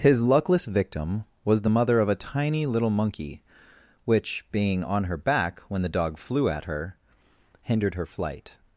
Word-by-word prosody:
His 140 -4 +7
luckless 145 +9 +4
victim 100 -1 -2 0.2
was 110 +1 +4
the 110 - +1
mother 120 +2 +4
of 105 - +3
a 100 - +3
tiny 145 - -2
little 115 -4 +1
monkey, 105 -8 -3 0.6
which, 110 -2 +1
being 100 -4 0
on 100 0 -1
her 85 -2 -4
back 85 +4 +1
when 95 -2 -2
the 90 - 0
dog 80 -2 -2
flew 140 +2 0
at 75 -3 -4
her, 80 +4 -7 0.7
hindered 105 -5 0
her 85 -2 -4
flight. - - -8
105 Hz, 170 wpm, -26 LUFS, 90-115 Hz, 0.7 s, His